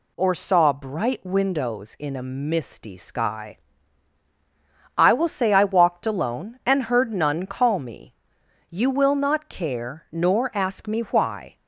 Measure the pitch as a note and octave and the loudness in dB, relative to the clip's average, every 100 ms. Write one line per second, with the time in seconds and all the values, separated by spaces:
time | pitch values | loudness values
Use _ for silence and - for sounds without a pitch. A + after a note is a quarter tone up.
0 | _ - F#3 E3+ - F3+ D#3 C#3 C3+ D3 | _ -2 0 0 2 4 4 2 -6 -2
1 | A3 C4 F#3 F#3+ G3 E3 B2+ G#2+ G#2 - | -2 -2 -2 0 0 0 -2 -4 -10 -8
2 | C#3+ C3+ B2+ C3+ C#3+ E3 - - A2 F2+ | -6 -6 -6 -6 -2 -2 -2 -8 -12 -6
3 | - - A2+ A2 G#2+ - _ _ _ _ | -6 -2 -4 -4 -14 -16 _ _ _ _
4 | _ _ _ _ _ _ _ _ _ - | _ _ _ _ _ _ _ _ _ 4
5 | E3 B3 E4 - A3+ G3+ G3+ F#3 F3 - | 4 6 0 0 2 4 4 4 4 2
6 | A3 G#3 B2+ A#2+ G3+ B3 - C#4 A#3 A#3+ | -4 -2 -2 -4 -10 -6 0 0 2 0
7 | B3 G#3 D3+ D#3 F#3+ - B3 F#3+ B2 - | 0 0 0 0 -4 0 0 2 -6 -12
8 | - _ _ _ _ _ _ E3+ B3+ C4 | -18 _ _ _ _ _ _ -2 0 2
9 | C#4 C#4+ C#4+ D4 - - E3 B2 A#2+ D#3 | 2 2 0 -2 -4 -6 -4 -4 -6 -10
10 | _ E3+ F3 G3+ B3+ G#3 F#3+ G3 - A3 | _ -2 2 2 0 -2 -2 -4 -4 -4
11 | A3 A#3 B2+ G2+ C2 _ | 0 0 0 -4 -14 _